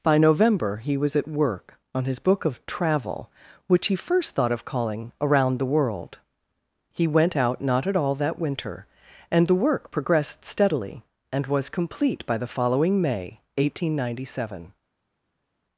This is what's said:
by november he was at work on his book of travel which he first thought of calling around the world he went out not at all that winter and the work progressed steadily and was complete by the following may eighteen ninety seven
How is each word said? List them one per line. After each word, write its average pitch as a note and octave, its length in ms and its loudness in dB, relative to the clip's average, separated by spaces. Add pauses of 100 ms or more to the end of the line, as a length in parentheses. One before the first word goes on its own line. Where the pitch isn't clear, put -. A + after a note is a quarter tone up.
by D#3 140 4
november D#3 600 4
he C#3 200 -2
was C#3+ 180 -2
at C#3+ 120 0
work C#3+ 480 -2 (180)
on C3 120 -2
his C3 120 -2
book G3 260 2
of C3+ 220 -4
travel D3+ 640 -2 (380)
which F3+ 200 2
he G3 80 2
first - 380 -2
thought A#2+ 180 2
of A#2 140 -4
calling A#2 460 -4 (100)
around C3+ 380 2
the C3 120 -2
world A#2+ 460 -2 (760)
he E3+ 140 0
went D#3+ 300 2
out B2 260 0
not C3+ 240 0
at F#3+ 100 -2
all C#3 200 0
that D3 240 -4
winter B2 480 -6 (420)
and E3+ 160 4
the F#3 160 2
work C#4 300 -2
progressed D3+ 520 0
steadily D#3 600 -2 (280)
and C#3 140 -2
was C#3 240 -2
complete F3 560 -2
by A#2 140 -2
the A#2+ 80 -4
following C#3 520 2
may A2+ 420 -2 (160)
eighteen D#3 380 0
ninety B2+ 360 -4
seven G2+ 420 -8 (1040)